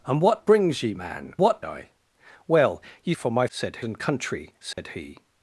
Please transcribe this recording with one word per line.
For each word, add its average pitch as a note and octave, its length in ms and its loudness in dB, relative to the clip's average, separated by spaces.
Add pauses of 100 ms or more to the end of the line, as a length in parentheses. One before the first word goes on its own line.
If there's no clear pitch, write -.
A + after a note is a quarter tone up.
"And C#3+ 160 0
what G#3+ 260 2
brings G3 340 4
ye, G#2+ 140 -2
man?" E2+ 440 -12
what - 260 2
I. D#2 240 -12 (580)
"Well, C#3 340 4 (220)
ye F3 100 -2
for B2+ 200 -2
my B2 160 2
said - 340 -8
and A2 180 -8
country," F2+ 640 -6
said - 360 -12
he. C#2 240 -14 (240)